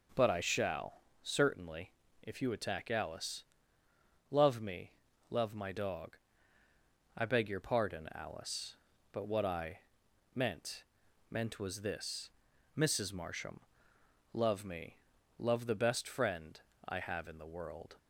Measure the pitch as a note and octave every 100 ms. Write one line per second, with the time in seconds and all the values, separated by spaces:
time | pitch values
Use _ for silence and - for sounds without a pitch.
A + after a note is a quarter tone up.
0 | _ - A#2+ F2 - - G2 D#2 G1+ -
1 | _ _ - - C#3+ F#2+ F2 D#2 F#2 _
2 | _ - - - C3 G2+ - F#2 - A2+
3 | F2+ E2 - - - _ _ _ _ _
4 | _ _ _ C#3+ D3 A#2 G#2+ F2 - _
5 | _ _ _ A#2+ A2 G#2+ G2 F#2+ G2 E2+
6 | D#2+ - _ _ _ _ _ _ _ _
7 | _ - A2+ B2 G#2+ F#2+ - A#2+ G2+ D#2+
8 | D#2+ - D#2 - - - - - _ _
9 | _ G#2+ G#2 G#2+ G2+ E2+ E2 - _ _
10 | _ _ _ B2 B2 E2 - - - _
11 | _ _ - A2 A2+ - G2 G2 G2+ E2+
12 | - - - _ _ _ _ - D3+ -
13 | F#2+ F#2+ E2+ - - G1+ - _ - _
14 | _ _ _ A2+ A2+ G2 G2 E2+ - -
15 | _ _ _ - A#2 A#2 A#2+ G#2 A#2 A#2
16 | - - A#2 E2+ D#2 - - _ - F#2
17 | F#2 E2+ E2 D#2+ D#2+ E2+ D#2+ D#2 - -